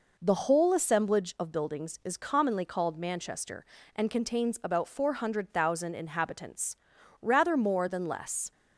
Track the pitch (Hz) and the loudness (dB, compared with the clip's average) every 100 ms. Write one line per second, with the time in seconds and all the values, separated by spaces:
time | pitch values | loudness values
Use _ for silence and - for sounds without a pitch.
0 | _ _ 175 190 - 285 349 370 - 214 | _ _ 0 2 6 6 6 4 4 2
1 | 208 208 175 - 165 160 151 151 156 - | 4 2 0 -6 -4 -2 -2 -4 -8 -8
2 | 185 175 - 285 294 202 170 - 170 160 | -10 -8 0 2 2 0 -4 -2 -2 -2
3 | 175 180 - - - 90 - - - - | -6 -4 -6 -8 -8 -10 -14 -20 -14 -4
4 | 214 240 233 233 233 226 175 175 170 - | -2 0 -2 0 0 -2 0 0 0 0
5 | 285 277 226 214 190 175 160 170 170 170 | 0 0 -2 -2 -2 0 2 0 -4 -6
6 | 160 160 160 - 123 - - - _ _ | -6 -4 -4 -6 -12 -8 -8 -8 _ _
7 | - _ 220 262 330 311 208 190 180 180 | -20 _ 2 4 4 2 2 2 0 -2
8 | 175 - - - - _ _ | -4 -6 -6 -8 -8 _ _